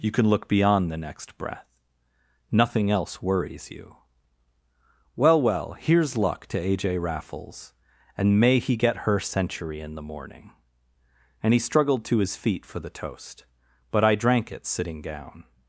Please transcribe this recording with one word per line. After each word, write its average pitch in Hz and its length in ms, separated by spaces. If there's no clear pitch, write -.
You 110 60
can 110 180
look 104 200
beyond 101 420
the 80 80
next - 400
breath. - 300
Nothing 107 380
else 98 320
worries 90 480
you. - 280
Well, 156 240
well, 87 340
here's 156 440
luck 95 300
to - 100
A. 95 180
J. 92 220
Raffles, 80 760
and 101 220
may 123 180
he 120 200
get 117 280
her 104 160
century 82 600
in 78 140
the 78 60
morning!" 73 500
And 113 80
he 120 80
struggled 139 460
to 113 140
his 98 180
feet 98 260
for - 160
the 80 80
toast; - 560
but 107 100
I 107 140
drank 117 380
it - 120
sitting 80 360
down. 76 420